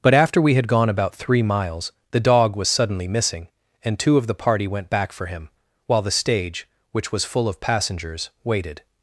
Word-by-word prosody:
But 130 -2 +6
after 160 +4 +5
we 150 -4 +5
had 130 -3 +2
gone 115 0 +3
about 100 -3 -1
three 125 -2 +1
miles 95 -5 -2 0.2
the 120 - +1
dog 115 -3 +4
was 95 - -1
suddenly 100 -7 +1
missing, 95 -5 -1 0.4
and 110 -2 -3
two 150 +4 +4
of 125 -5 +1
the 115 - -2
party 105 -4 0
went 100 -2 -7
back 100 -1 -1
for 95 - -8
him, 85 -2 -11 0.4
while 115 -3 +3
the 100 -1 -5
stage, 95 -7 0 0.2
which - - -4
was - - -1
full 120 -3 -2
of 100 - -6
passengers, 90 -7 -3
waited. 95 -10 -4
105 Hz, 205 wpm, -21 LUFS, 95-120 Hz, 0.4 s, But